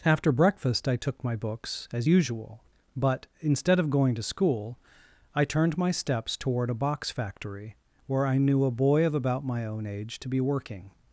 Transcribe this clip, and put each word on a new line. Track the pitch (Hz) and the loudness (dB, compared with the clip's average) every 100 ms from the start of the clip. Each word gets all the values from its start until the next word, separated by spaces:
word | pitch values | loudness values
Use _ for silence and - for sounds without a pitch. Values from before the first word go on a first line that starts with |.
After | 165 156 165 | 2 2 2
breakfast | 127 180 - 127 117 - | 4 4 4 -2 0 -2
I | |
took | 123 - - | -2 -4 -4
my | 123 | -4
books, | 113 110 110 - - - | -4 -4 -6 -10 -12 -6
as | 120 120 | -2 4
usual, | 180 123 113 110 110 _ _ _ | 4 4 -4 -10 -18 _ _ _
but, | 123 131 131 - _ | -2 0 -2 -8 _
instead | 156 143 - 185 | 0 2 4 4
of | 156 | 4
going | 139 135 | 2 2
to | 113 | 2
school, | - - 185 117 104 123 _ - _ _ _ | -4 0 0 0 -6 -12 _ -20 _ _ _
I | 147 | -2
turned | 147 156 165 165 | 0 2 2 2
my | 180 | -2
steps | 175 - 120 - - | -2 -2 -2 -2 -6
toward | 135 123 120 | -2 -2 -2
a | 113 | -2
box | 139 147 - | -2 -2 -6
factory | - 104 - 104 101 107 - _ _ - | -6 -8 -8 -12 -12 -14 -18 _ _ -4
where | 135 | 0
I | 135 131 | 2 2
knew | 139 139 | 4 4
a | 135 | 2
boy | 120 135 151 | 2 4 4
of | 165 | 2
about | 147 127 127 | 0 -2 -2
my | 139 120 | -4 -4
own | 110 110 107 | -4 -6 -6
age | 101 107 - | -8 -10 -10
to | 131 | -4
be | 131 | -2
working. | 131 139 - 98 95 _ _ | 0 -2 -4 -14 -14 _ _